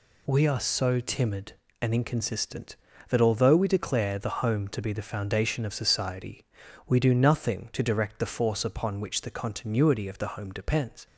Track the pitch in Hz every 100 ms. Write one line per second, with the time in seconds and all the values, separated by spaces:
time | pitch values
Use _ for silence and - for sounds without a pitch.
0 | _ _ - 139 151 131 - - 127 123
1 | 120 - 120 98 98 - _ _ 117 117
2 | 120 120 - 110 - - - - _ -
3 | - 120 117 110 131 165 190 165 - 123
4 | 101 101 107 - 120 107 98 - 107 104
5 | - 107 101 107 110 - 107 - 107 -
6 | 95 92 - - _ _ - - - 127
7 | 127 123 139 156 - 92 - - 120 107
8 | 104 - 110 - 117 101 110 - 110 101
9 | 107 - - - 117 107 107 110 156 113
10 | 95 - 98 - 101 95 - 151 117 -
11 | -